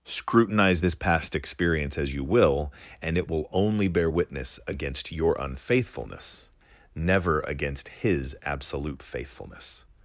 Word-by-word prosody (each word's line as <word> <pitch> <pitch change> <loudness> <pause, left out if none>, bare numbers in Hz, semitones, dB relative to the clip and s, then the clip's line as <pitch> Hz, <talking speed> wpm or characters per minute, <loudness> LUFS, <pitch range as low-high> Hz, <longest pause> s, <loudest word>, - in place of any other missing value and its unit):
Scrutinize 105 -6 +5
this 90 -1 +2
past 80 -2 +1
experience 80 -4 0
as 70 -2 -2
you 70 -1 -5
will, 70 +2 +4 0.3
and 80 +2 -1
it 90 - -2
will 80 -2 -3
only 100 +1 +2
bear 85 -1 +2
witness 80 -5 0
against - - -4
your 80 0 +1
unfaithfulness, 75 - -2 0.4
never 85 -1 +2
against 70 -1 -3
His 70 0 -1
absolute 70 -1 -3
faithfulness. - - -8
80 Hz, 125 wpm, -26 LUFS, 70-90 Hz, 0.4 s, Scrutinize